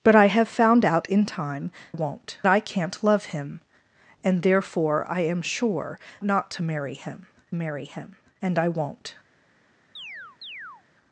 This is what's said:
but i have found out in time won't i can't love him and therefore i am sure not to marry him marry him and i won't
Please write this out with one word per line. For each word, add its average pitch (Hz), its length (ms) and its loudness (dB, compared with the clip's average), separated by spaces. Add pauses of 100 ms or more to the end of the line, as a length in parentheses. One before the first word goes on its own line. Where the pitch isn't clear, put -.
but 214 120 8
i 208 120 8
have 220 200 4
found 226 380 4
out 165 240 2
in 202 160 4
time 147 460 -8 (200)
won't 156 560 -8
i 196 140 6
can't 180 420 -6
love 208 240 2
him 151 340 -10 (640)
and 185 180 2
therefore 175 680 2
i 175 120 -4
am 170 220 -2
sure 180 560 -4 (240)
not 202 280 0
to - 120 -6
marry 147 320 -4
him 147 320 -14 (280)
marry 151 300 -6
him - 300 -14 (260)
and 180 160 0
i 170 100 2
won't - 460 -6 (2000)